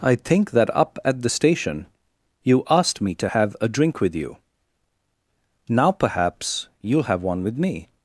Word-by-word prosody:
I 130 -1 +4
think 180 - +1
that 115 -2 +3
up 160 0 +1
at 130 -1 0
the 120 - -1
station 150 - +1 0.6
you 130 0 +4
asked 165 -5 +3
me 95 -3 -1
to - - -3
have 105 -3 0
a 110 - +1
drink 150 +7 0
with 95 -4 +1
you. 80 -2 -7 1.3
Now, 125 +11 +4
perhaps, 90 - -2
you'll 140 +10 +1
have 95 -8 -1
one 90 -1 -3
with 110 +5 -4
me?" 175 +1 -3
120 Hz, 170 wpm, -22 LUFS, 100-155 Hz, 1.3 s, I